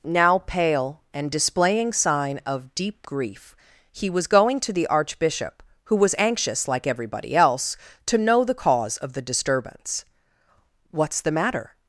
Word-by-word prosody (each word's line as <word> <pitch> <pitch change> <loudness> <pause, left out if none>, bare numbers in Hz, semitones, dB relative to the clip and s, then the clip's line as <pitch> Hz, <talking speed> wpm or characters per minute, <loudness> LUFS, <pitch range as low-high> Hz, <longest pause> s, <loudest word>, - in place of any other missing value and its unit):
Now, 175 +3 +5
pale 155 -6 -1
and 145 +1 -5
displaying 180 +9 +2
sign 145 -7 +1
of 135 -1 -6
deep 205 +4 -6
grief, 130 -8 -8 0.4
he 200 - -4
was 180 -1 -1
going 220 +7 +5
to 225 - -1
the 170 -5 -1
archbishop, 155 +1 -1 0.2
who 215 - +1
was 200 -2 +4
anxious, 220 -6 +1
like 130 +1 -2
everybody 115 -4 -5
else, - - +4 0.3
to 230 - +3
know 230 +3 +4
the 255 +1 -1
cause 115 - +1
of 130 - -10
the 135 - -6
disturbance. 130 0 -2 0.9
"What's 155 -1 -1
the 160 - -2
matter?" 165 +11 -2
160 Hz, 150 wpm, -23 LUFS, 135-200 Hz, 0.9 s, Now